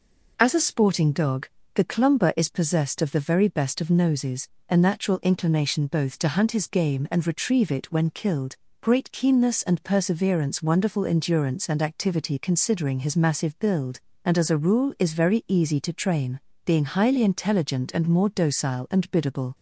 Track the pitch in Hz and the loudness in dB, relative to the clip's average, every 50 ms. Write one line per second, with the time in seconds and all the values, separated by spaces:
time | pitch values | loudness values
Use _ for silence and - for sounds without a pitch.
0 | _ _ _ _ _ _ _ - 233 254 - 339 - - - - 214 196 175 - | _ _ _ _ _ _ _ 0 0 2 2 0 -2 -2 0 2 2 2 2 2
1 | 160 151 139 - 160 139 131 131 - - _ - - _ _ - 185 - - 226 | 0 0 2 0 -2 -2 -2 -4 -6 -12 _ -20 -20 _ _ -2 -2 0 0 2
2 | 247 277 285 240 190 160 - - 170 - _ - 170 147 180 165 143 135 - - | 2 4 4 4 2 2 2 0 -4 -2 _ -4 -2 0 0 0 0 -2 -2 -4
3 | 165 143 - 156 143 - 165 185 208 202 _ 160 139 135 - - 165 160 175 175 | -4 -2 -2 -4 -2 0 0 2 2 0 _ -2 -4 -2 -4 -6 0 2 2 2
4 | 180 165 151 139 - 131 127 127 - _ - - _ - 180 175 175 190 208 - | 4 2 0 -2 -4 -6 -6 -6 -10 _ -18 -20 _ 2 4 4 4 4 2 0
5 | - - 190 175 - 185 185 - - 165 160 151 147 139 - 156 147 139 - 156 | -2 -2 -2 0 2 0 0 2 2 0 2 2 0 0 -2 -2 -2 0 0 -2
6 | 139 135 - - - 151 139 180 214 226 - 220 - - - 190 165 147 139 131 | -2 -2 -4 -2 -4 -2 0 0 0 0 0 -2 -4 0 0 0 0 2 0 -2
7 | 139 - - 180 156 170 160 - - - 254 262 220 156 143 135 - - 165 160 | -2 -2 -2 -2 0 -2 -4 -4 -2 0 2 2 2 2 0 -4 -4 -4 -2 0
8 | 160 160 _ - - 208 170 139 131 131 - _ _ - - _ - 226 240 262 | 0 0 _ -2 -2 -2 -2 0 -2 -6 -10 _ _ -20 -20 _ 0 0 0 0
9 | - - - - - 269 269 247 240 247 233 - - - 180 - _ - 196 202 | 0 -6 -8 -2 2 2 4 4 2 2 0 -2 0 0 -2 -2 _ 0 0 0
10 | 180 - 175 160 190 190 185 165 147 139 - - 156 156 165 185 190 214 - 208 | 0 0 -2 0 0 0 2 0 0 -2 -4 -4 0 2 2 2 2 0 -2 -2
11 | 190 - 170 165 - - 170 160 147 131 127 190 - - 151 147 156 151 - - | -2 0 0 0 2 2 0 2 2 0 -2 -4 -4 -4 -2 -2 -2 -4 -4 -4
12 | - 196 175 160 - - 143 131 - - 180 - - - 226 175 156 139 131 131 | -4 -2 -2 -2 -2 -2 -6 -4 0 -2 0 0 0 -2 -2 0 0 -2 -2 -2
13 | 131 151 147 170 165 165 151 - - 156 - _ - 214 190 156 131 127 127 - | -4 0 2 2 2 2 2 0 -4 -4 -4 _ -2 0 0 0 -2 -4 -8 -12
14 | _ - - - _ 180 170 175 165 160 165 147 151 175 208 240 269 277 - - | _ -20 -20 -6 _ 0 2 2 2 2 0 2 2 2 2 2 0 -2 -2 -2
15 | 190 160 156 165 165 175 214 226 - - 196 180 165 151 156 143 - - 165 - | -2 -2 2 2 2 2 2 0 0 0 0 0 2 2 0 -2 -2 -4 -8 -4
16 | - 196 175 151 135 127 127 131 _ - - - _ - 165 156 147 139 - 190 | -2 -2 0 0 -2 -4 -6 -8 _ -20 -20 -8 _ 0 2 2 0 0 0 0
17 | 208 247 269 262 233 202 180 - - 190 214 190 151 - 139 127 127 127 - 175 | 2 2 2 2 2 0 0 0 -2 0 0 0 0 -2 -2 -4 -4 -4 -2 -2
18 | 165 165 170 175 196 214 - - 170 151 139 - - 135 127 127 127 - - 190 | 0 2 2 2 2 0 0 0 -2 0 0 -2 -4 -4 -4 -4 -6 -2 -2 -2
19 | 175 - - 175 147 139 - 143 131 127 131 _ | -2 0 -2 -2 -2 -2 -4 -4 -6 -6 -6 _